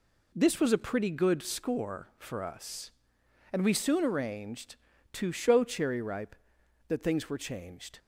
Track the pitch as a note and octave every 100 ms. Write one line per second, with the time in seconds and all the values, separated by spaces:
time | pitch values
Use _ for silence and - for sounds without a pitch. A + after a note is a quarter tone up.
0 | _ _ _ - E4 - C4+ A3 - B3+
1 | G3+ D#3 F#3 E3 - - - B3 G#2 F#2+
2 | - _ - A2+ F#2+ C3 - - - _
3 | _ _ _ _ _ F#3 G3 G#3 - E4
4 | D4+ D#3+ A#2+ G#2 G#2 A#2+ - - _ _
5 | _ - F#3+ - - A#3+ A#3+ - C#3+ B2
6 | A2 G2+ G#2+ - _ _ _ _ _ D#3
7 | E3 D#3+ - C#3+ - G#2+ F2 F2+ - -